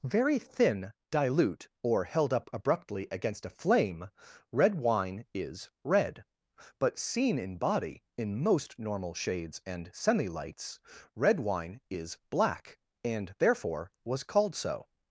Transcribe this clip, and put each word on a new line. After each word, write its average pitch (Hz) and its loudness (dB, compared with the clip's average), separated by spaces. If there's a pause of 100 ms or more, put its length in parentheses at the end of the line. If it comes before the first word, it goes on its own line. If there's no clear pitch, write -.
Very 247 2
thin, 110 0 (180)
dilute, 139 2 (160)
or 110 2
held 147 2
up 120 -2
abruptly 110 -2
against 101 -4
a 90 -8
flame, 101 0 (420)
red 170 4
wine 110 0
is 82 -6 (140)
red; 165 0 (560)
but 131 2
seen 233 0
in 95 -4
body 151 0 (160)
in 107 -2
most 175 2
normal 98 -4
shades 85 -4
and 90 -8
semi 202 2
lights 78 -10 (360)
red 170 4
wine 98 -4 (100)
is 85 -8 (140)
black, 156 -2 (240)
and 104 -4
therefore 92 0 (120)
was 131 -4
called 208 2
so. - -6 (240)